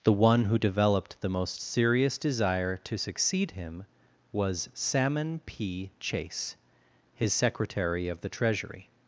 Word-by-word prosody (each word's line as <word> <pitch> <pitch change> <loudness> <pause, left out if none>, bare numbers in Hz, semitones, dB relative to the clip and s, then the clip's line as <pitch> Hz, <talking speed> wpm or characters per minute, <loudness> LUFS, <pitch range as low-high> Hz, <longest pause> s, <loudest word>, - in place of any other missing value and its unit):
The 110 - +7
one 115 +3 +6
who 110 +3 +3
developed 105 -3 +2
the 100 - -2
most 90 0 -3
serious 125 +3 +3
desire 95 -10 0
to 115 - -5
succeed 190 - +1
him 85 0 -10 0.5
was 95 -4 -1
Salmon 150 +4 0
P. 95 -2 -7
Chase, - - -4 0.6
his - - +1
Secretary 90 +1 0
of 85 -1 -5
the - - -5
Treasury. 105 -5 -2
105 Hz, 130 wpm, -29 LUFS, 95-120 Hz, 0.6 s, The